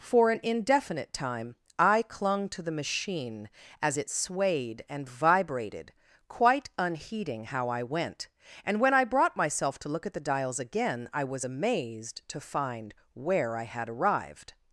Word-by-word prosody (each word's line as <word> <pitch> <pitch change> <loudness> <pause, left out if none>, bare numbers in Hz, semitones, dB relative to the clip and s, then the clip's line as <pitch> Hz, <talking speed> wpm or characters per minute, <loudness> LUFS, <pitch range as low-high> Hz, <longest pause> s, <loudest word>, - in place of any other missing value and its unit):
For 230 -2 +6
an 225 - 0
indefinite 230 +5 +1
time 120 -4 -5 0.2
I 215 +3 +7
clung 200 -3 -1
to 185 - -8
the 165 -2 -4
machine 125 - -4 0.3
as 150 -1 +2
it 145 - -3
swayed 180 - -1
and 140 -1 -8
vibrated, 130 - +2 0.4
quite 250 +4 +4
unheeding 175 - -4
how 125 0 -2
I 120 0 -2
went, 160 +7 -4 0.4
and 210 +3 0
when 265 0 +7
I 260 - +8
brought 290 +8 +3
myself 145 -3 +1
to 150 - -10
look 165 +6 -4
at - - -8
the 170 -3 -8
dials 135 -2 0
again 130 - -2
I 145 - 0
was 135 -1 -4
amazed 125 - -3
to 150 - -7
find 125 -8 -5 0.2
where 125 -4 0
I 115 - -4
had 115 0 -7
arrived. 115 - -1
150 Hz, 160 wpm, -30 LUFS, 120-200 Hz, 0.4 s, I